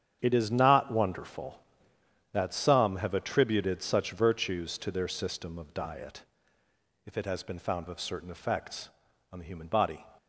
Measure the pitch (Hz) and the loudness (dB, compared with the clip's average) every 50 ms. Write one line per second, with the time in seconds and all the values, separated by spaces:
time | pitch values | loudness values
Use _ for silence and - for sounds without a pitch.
0 | _ _ _ _ - 123 120 120 110 104 117 123 127 135 139 135 135 - 117 113 | _ _ _ _ 0 2 2 2 2 2 2 6 8 8 8 8 6 2 2 2
1 | 104 92 87 - - - - - - - - - _ _ _ _ _ _ _ _ | 2 2 0 -8 -10 -12 -12 -12 -12 -12 -14 -18 _ _ _ _ _ _ _ _
2 | _ _ _ _ _ _ - 101 92 90 - - - 147 143 131 113 101 95 92 | _ _ _ _ _ _ -2 -2 -2 -2 -4 0 6 6 8 8 6 4 2 -2
3 | 98 95 92 95 - - - 143 131 110 110 104 92 95 92 - - - - 104 | -2 -2 -2 -2 -4 2 2 4 4 4 2 0 2 0 -4 -4 -2 0 0 0
4 | 92 - 98 90 113 113 113 - - - 92 87 85 80 - - - 101 90 92 | 0 -2 -2 2 2 2 4 2 -2 -4 -4 -6 -6 -8 -10 -8 -8 -6 -4 -4
5 | 92 87 - - 101 90 - - - 85 82 85 82 73 _ 92 85 82 78 69 | -4 -4 -4 -6 -6 -6 -6 -8 -10 -10 -10 -12 -14 -10 _ -8 -8 -8 -8 -12
6 | - - - - - _ _ _ _ _ _ _ _ _ _ _ _ _ _ _ | -14 -14 -16 -18 -20 _ _ _ _ _ _ _ _ _ _ _ _ _ _ _
7 | _ - - 110 95 101 92 85 - - 92 87 - - 92 87 82 87 85 - | _ -8 -8 -6 -4 -4 -4 -4 -6 -10 -10 -6 -4 -4 -4 -4 -6 -10 -10 -10
8 | - - 95 82 82 90 85 - - 120 107 82 - - - - - - _ _ | -8 -8 -8 -8 -8 -12 -14 -8 -2 -2 -2 -2 -4 -10 -14 -14 -14 -16 _ _
9 | _ _ _ _ _ _ - 90 85 - 90 82 80 80 - 107 101 82 80 - | _ _ _ _ _ _ -16 -14 -12 -12 -12 -14 -8 -2 2 2 2 0 -2 -12
10 | - - _ _ _ | -16 -20 _ _ _